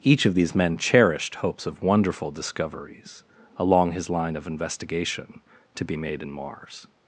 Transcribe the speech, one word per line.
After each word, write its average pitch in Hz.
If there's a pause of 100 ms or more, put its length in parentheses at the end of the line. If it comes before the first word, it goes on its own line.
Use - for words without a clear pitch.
Each 143
of 101
these 87
men 87
cherished 95
hopes -
of 78
wonderful 92
discoveries, - (340)
along 90
his 82
line 82
of 76
investigation, 80 (340)
to 90
be 82
made 78
in 73
Mars. - (200)